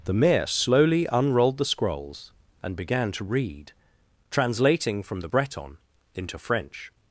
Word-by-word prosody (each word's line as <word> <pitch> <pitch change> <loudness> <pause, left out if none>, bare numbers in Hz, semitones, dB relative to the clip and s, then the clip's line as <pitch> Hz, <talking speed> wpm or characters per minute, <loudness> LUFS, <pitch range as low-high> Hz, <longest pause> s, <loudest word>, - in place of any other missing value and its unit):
The 95 - -3
mayor 165 - +4
slowly 155 +6 +4
unrolled 125 +1 +3
the 140 - -1
scrolls 70 - -4 0.3
and 90 0 -7
began 115 +3 -2
to - - -6
read, 100 - -5 0.6
translating 120 -3 +1
from 95 0 -8
the 85 - -9
Breton 105 - -3 0.4
into 90 -2 -8
French. - - -5
120 Hz, 135 wpm, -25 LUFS, 95-135 Hz, 0.6 s, mayor